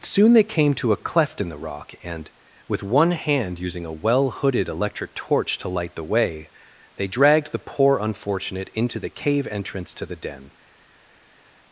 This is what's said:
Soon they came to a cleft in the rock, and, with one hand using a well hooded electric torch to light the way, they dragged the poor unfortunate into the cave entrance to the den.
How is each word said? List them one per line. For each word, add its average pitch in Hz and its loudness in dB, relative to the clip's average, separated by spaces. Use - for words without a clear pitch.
Soon 214 6
they 226 8
came 147 2
to 127 0
a 101 4
cleft - -2
in 90 -2
the 76 -10
rock, 73 -10
and, 82 -8
with 107 -2
one 135 4
hand 131 -2
using 87 -4
a 80 -6
well 117 2
hooded 123 0
electric 90 -4
torch - 0
to 92 -6
light 87 -4
the 82 -8
way, 85 0
they 98 -4
dragged 143 4
the 110 -4
poor 139 2
unfortunate 98 -4
into 117 -2
the 90 -6
cave 143 -2
entrance 98 -6
to - -6
the 87 -8
den. 71 -12